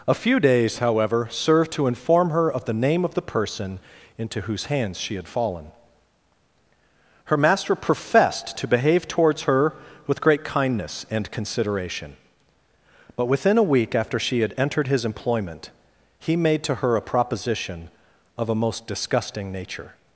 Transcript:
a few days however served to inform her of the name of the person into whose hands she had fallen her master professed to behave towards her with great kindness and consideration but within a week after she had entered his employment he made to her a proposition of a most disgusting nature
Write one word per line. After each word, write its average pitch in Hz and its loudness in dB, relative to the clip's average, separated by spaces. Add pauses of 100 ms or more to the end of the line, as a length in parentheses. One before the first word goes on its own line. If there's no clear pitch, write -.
a 127 4
few 254 0
days 123 4
however 113 2
served 160 2
to 143 0
inform 170 2
her 160 0
of 127 -6
the 117 -4
name 147 0
of 165 -4
the 175 -2
person 95 -4 (380)
into 113 -6
whose 104 -6
hands 117 -2
she - -6
had 90 -8
fallen 92 -4 (1600)
her 151 2
master 170 2
professed - 2
to - -6
behave 139 2
towards 160 2
her 143 2 (320)
with 139 -2
great 151 4
kindness 127 -2
and 110 -2
consideration 98 -4 (1000)
but 123 -2
within 196 2
a 214 4
week 127 4
after 117 0
she 123 -2
had 107 0
entered 139 0
his 127 0
employment 110 -4 (500)
he 160 -2
made 156 2
to 131 -2
her 120 2
a 104 2
proposition 104 -2 (480)
of 113 -2
a 110 0
most 113 -2
disgusting 104 -2
nature 92 -10 (200)